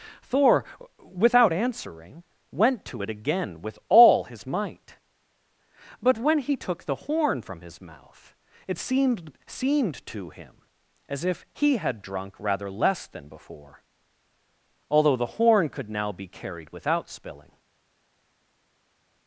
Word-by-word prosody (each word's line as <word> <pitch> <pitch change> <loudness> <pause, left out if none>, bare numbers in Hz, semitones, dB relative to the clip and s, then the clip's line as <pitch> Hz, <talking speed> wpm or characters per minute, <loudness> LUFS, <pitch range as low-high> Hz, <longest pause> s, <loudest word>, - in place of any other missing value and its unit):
"Thor, 275 +1 +4 0.4
without 235 +1 +4
answering, 165 - -5 0.3
went 230 +2 +2
to 120 -5 -7
it 100 - -5
again 110 - -4
with 110 +2 -8
all 235 +1 +9
his - - -14
might, - - -6 1.0
but 255 -1 +3
when 300 +7 +2
he 285 +1 -1
took 180 -9 -7
the 140 -3 -4
horn 300 - 0
from 95 -5 -12
his 85 0 -16
mouth 80 -6 -20 0.3
it 185 - -4
seemed 250 - -1
seemed 265 - -1
to 100 -6 -9
him - - -19 0.5
as 140 +4 -5
if 180 -1 -3
he 290 -3 +2
had 125 - -4
drunk 95 0 -8
rather 100 -1 -3
less 170 - 0
than 70 - -15
before, 75 -1 -18 1.1
although 150 -2 +4
the 120 - -5
horn 220 -7 +5
could 135 -6 -9
now 105 -1 -3
be 95 0 -10
carried 85 -3 -11
without - - -2
spilling. - - -14
150 Hz, 135 wpm, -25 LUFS, -, 1.1 s, all